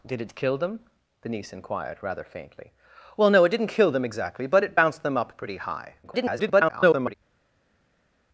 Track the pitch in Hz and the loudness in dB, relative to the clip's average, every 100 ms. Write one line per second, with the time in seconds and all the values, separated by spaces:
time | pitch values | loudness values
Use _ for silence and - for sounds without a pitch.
0 | - 123 113 - 135 139 175 220 _ _ | -8 -8 -8 -4 -4 -2 -4 -8 _ _
1 | _ _ 120 113 95 95 - 98 69 - | _ _ -8 -8 -10 -16 -10 -8 -8 -10
2 | 98 87 80 87 71 - - _ _ - | -10 -10 -12 -16 -16 -20 -20 _ _ -20
3 | - - 208 202 175 170 214 - 196 131 | -18 2 6 6 6 2 -2 2 2 2
4 | 123 110 90 - 135 190 170 170 160 - | -4 -6 -8 -8 2 2 2 2 2 0
5 | 147 131 113 - - 92 - 78 - _ | -4 -2 -4 -10 -12 -10 -8 -10 -12 _
6 | - 247 247 - 202 196 160 - 180 143 | -8 -4 -4 -4 2 4 4 4 4 4
7 | 123 - _ _ _ _ _ _ _ _ | 0 -6 _ _ _ _ _ _ _ _
8 | _ _ _ | _ _ _